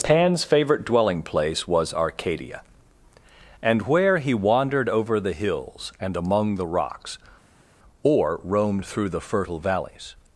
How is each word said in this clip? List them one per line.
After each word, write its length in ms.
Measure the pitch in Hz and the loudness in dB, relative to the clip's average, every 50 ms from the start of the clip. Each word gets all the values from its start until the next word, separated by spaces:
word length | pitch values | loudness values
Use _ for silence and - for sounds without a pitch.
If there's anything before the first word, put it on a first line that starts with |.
| - | 4
Pan's 400 | - 151 160 175 180 180 160 - | 4 4 6 6 2 2 0 0
favorite 400 | - 156 147 151 139 151 - - | 2 2 2 4 2 0 0 0
dwelling 380 | - 117 117 113 101 90 82 | 2 2 4 4 2 0 -2
place 480 | 80 - - 80 76 78 80 - - | -6 -2 -2 -2 0 0 -4 -6 -2
was 260 | - 87 82 80 - - | 0 2 2 2 0 -2
Arcadia; 680 | 82 82 80 - - - 95 82 71 67 60 - - - - - - _ _ _ _ _ _ _ - _ - - - - - - - | -2 -2 -2 -4 -6 -4 -4 -4 -4 -6 -12 -14 -16 -18 -20 -20 -20 _ _ _ _ _ _ _ -20 _ -20 -20 -20 -20 -20 -18 -2
and 240 | - 113 113 113 95 | 0 2 2 2 2
where 300 | 123 151 175 190 196 190 | 2 2 4 4 4 2
he 180 | 170 131 139 123 | 2 0 0 0
wandered 540 | 107 98 101 113 127 139 139 139 139 123 | 2 4 4 4 4 2 0 0 0 0
over 320 | 113 101 113 110 110 113 107 | 2 0 0 0 0 -2 0
the 140 | 95 98 82 | 0 -2 -4
hills 580 | 78 104 101 85 69 64 - - - - - - - | -2 -2 -2 -2 -4 -6 -10 -14 -14 -16 -16 -10 -8
and 160 | 92 98 87 | -6 -4 -4
among 400 | 87 85 90 98 104 107 107 101 | -4 0 2 2 2 2 0 -2
the 100 | 92 92 | -4 -4
rocks, 520 | 80 85 90 76 - - - - - - - - - - - _ _ _ _ _ _ _ _ - - _ _ | -2 -2 -2 -2 -2 -6 -14 -14 -16 -16 -16 -18 -20 -20 -20 _ _ _ _ _ _ _ _ -20 -20 _ _
or 380 | - 139 151 117 85 76 82 - | 2 2 4 4 2 0 -2 -4
roamed 420 | - 87 98 104 104 104 98 98 90 | -4 0 0 2 2 2 -2 -4 -6
through 260 | - - 110 104 95 | -4 -4 -2 -2 -2
the 100 | 82 82 | -2 -6
fertile 400 | - - - 101 90 85 87 80 | -6 -2 -2 -2 -2 -4 -6 -4
valleys. 560 | 82 95 95 87 69 - - - - - - - _ _ _ | -2 -2 -2 -2 -4 -8 -14 -18 -20 -20 -20 -20 _ _ _